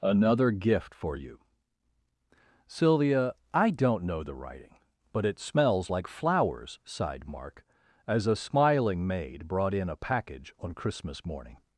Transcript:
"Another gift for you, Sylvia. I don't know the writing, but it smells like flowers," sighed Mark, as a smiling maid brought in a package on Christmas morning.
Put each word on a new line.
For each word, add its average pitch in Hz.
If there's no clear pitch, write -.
"Another 110
gift 98
for 76
you, 67
Sylvia. 143
I 202
don't 120
know 82
the 71
writing, 65
but 107
it 104
smells 113
like 90
flowers," 131
sighed 71
Mark, 67
as 107
a 110
smiling 127
maid 80
brought 92
in 95
a 78
package 73
on 87
Christmas -
morning. 67